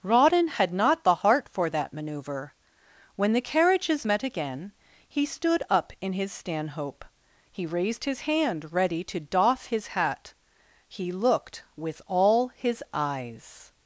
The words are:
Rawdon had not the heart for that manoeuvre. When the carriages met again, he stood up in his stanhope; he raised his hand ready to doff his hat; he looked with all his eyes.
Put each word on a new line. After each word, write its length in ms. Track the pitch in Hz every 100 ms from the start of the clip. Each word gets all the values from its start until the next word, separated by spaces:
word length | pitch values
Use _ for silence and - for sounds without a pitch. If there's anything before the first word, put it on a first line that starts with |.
Rawdon 440 | 185 233 302 349 339
had 260 | - 185
not 300 | 180 233 311
the 120 | 185
heart 320 | 175 202 269 -
for 200 | - 165
that 240 | 156 -
manoeuvre. 600 | 151 151 147 139 139 143 _ _ _ _ _ _
When 180 | - 202
the 80 | 233
carriages 680 | - 302 349 381 - 302
met 180 | 214 208
again, 500 | 269 185 143 131 196 _ _ _ _
he 160 | 285
stood 380 | 285 - 330 330 -
up 220 | 180 - -
in 120 | 190
his 200 | 185 196
stanhope; 720 | - - 156 156 143 143 - - _ _ _ _
he 140 | -
raised 400 | 165 175 190 226
his 160 | 285 262
hand 520 | - 311 294 165 156
ready 300 | 175 185 165
to 160 | 180 175
doff 460 | 147 185 208 262 -
his 220 | 220 -
hat; 460 | 190 160 - - _ _ _ _ _ _
he 240 | - 180
looked 520 | 185 240 196 - - - -
with 260 | 160 - -
all 420 | 180 196 226 247
his 340 | _ 240 233 -
eyes. 800 | 143 147 139 120 113 - - - _